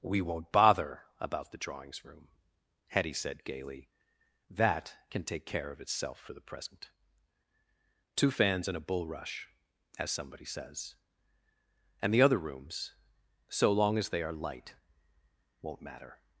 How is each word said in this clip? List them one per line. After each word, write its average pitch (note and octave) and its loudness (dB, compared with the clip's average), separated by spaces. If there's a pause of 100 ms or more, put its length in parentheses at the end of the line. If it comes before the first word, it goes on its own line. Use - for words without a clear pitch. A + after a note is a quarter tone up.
"We G2 2
won't E2 -4
bother F#2 6 (140)
about C#2+ -4
the - -12
drawings C#2 -10
room," D2+ -20 (600)
Hetty E2+ 0
said C#2 -6
gaily. C2+ -10 (600)
"That F#2+ 0 (120)
can F#2+ -4
take D#2+ -6
care D2 -4
of C#2 -12
itself C2+ -6
for - -16
the C#2 -14
present. - -16 (1300)
Two C#3 4
fans G2 2
and F#2 -2
a E2 -4
bulrush D#2+ -4 (500)
as D2+ -4
somebody - -8
says. - -10 (1040)
And G2+ 2
the A#2 8
other C3+ 8
rooms, D2 -8 (540)
so A2 4
long G#2 4
as G2+ -2
they E2+ -2
are D#2+ -4
light, D2+ -8 (840)
won't D#2 -8
matter. C2+ -14 (180)